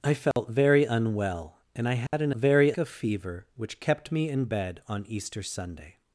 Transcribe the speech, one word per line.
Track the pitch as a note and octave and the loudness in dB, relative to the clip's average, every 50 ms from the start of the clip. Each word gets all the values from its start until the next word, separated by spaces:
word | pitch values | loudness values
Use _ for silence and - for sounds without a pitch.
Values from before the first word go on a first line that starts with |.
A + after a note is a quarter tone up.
| - | 2
I | C#3+ D3+ | 0 0
felt | - - D3+ - B2 G#2+ - | 2 0 0 0 0 -2 0
very | A2+ C3 C#3 C#3+ C#3+ C#3+ D3 | 2 4 6 6 6 6 6
unwell, | - A#2 A2+ A2+ A2+ G#2+ G#2 G2+ F#2+ F2+ E2+ E2 D#2 _ _ _ _ _ | 4 2 0 0 0 0 0 -2 -2 -2 -6 -8 -12 _ _ _ _ _
and | - A#2 | -4 -2
I | A#2+ B2+ | -2 -2
had | B2 A#2+ - - D3+ D3+ | -2 -2 -4 -2 0 0
an | D3 C3+ | 0 0
very | A2+ B2 C#3 C#3+ C#3+ C#3+ D3 D3 | 2 4 6 6 6 6 6 4
of | - - | 0 -4
fever | - - - - A2 G#2+ F#2+ F2+ F#2 F2 F2+ - _ _ | -4 -6 -4 -2 -2 -2 -2 -4 -8 -10 -10 -14 _ _
which | - A2 - - _ | -10 -10 -10 -10 _
kept | - - D3 - - - | 0 -2 -2 -2 -2 -4
me | D#3+ D#3 D#3 | -2 -2 -2
in | D#3 C#3 C3+ C3 | 0 -2 -2 -2
bed | G#2+ A2 G#2 F#2+ F2+ F2 - _ - | 0 -2 -2 -2 -4 -8 -12 _ -6
on | G#2+ G2+ G2 | -6 -6 -6
Easter | - F#2 G2+ - - - G#2+ | -6 -8 -8 -8 -8 -10 -8
Sunday. | F#2+ - - - F#2 F2+ E2 - D2+ D#2 _ _ _ _ | -8 -8 -8 -8 -8 -8 -10 -12 -16 -20 _ _ _ _